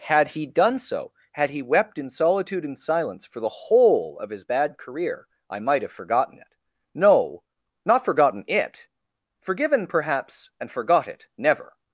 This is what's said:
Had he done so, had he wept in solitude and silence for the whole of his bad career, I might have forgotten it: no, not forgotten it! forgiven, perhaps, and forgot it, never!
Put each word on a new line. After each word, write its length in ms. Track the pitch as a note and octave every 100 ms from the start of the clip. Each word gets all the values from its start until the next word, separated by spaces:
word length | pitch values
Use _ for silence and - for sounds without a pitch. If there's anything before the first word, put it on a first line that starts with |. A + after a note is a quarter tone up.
Had 240 | - D3+ C#3+
he 180 | D#3 D3
done 320 | - G#3 C4
so, 320 | - F2+ - _ _
had 180 | - C#3+
he 100 | D3
wept 380 | B2 D#3+ - -
in 100 | C3+
solitude 560 | - E3 G3 F#3 F#3
and 120 | D3+ C3+
silence 480 | - E3 C#3 F2+
for 140 | - A#2
the 100 | A2
whole 680 | - - A#3+ A#3 C3 D#2+
of 140 | D2 G#2+
his 160 | G#2
bad 340 | - B2 D3+ C#3+
career, 500 | - C3+ E3+ - _ _ _
I 100 | G2+
might 220 | A2+ C#3+
have 100 | G2
forgotten 460 | - F2+ A#2 C3 -
it: 180 | - _ _ _ _
no, 500 | - G3+ D#3 E2 F2 _ _ _ _
not 200 | F#3+ B3
forgotten 400 | - D3 C#3+ G2+ -
it! 400 | G3 - - - _ _ _ _ _
forgiven, 460 | - F#3+ D4+ C4+ F3
perhaps, 640 | E3 D3+ C#3 - - - _
and 100 | A#2+
forgot 360 | B2+ A2 E3+ A2+
it, 220 | - - -
never! 400 | C#3 C#3+ - _ _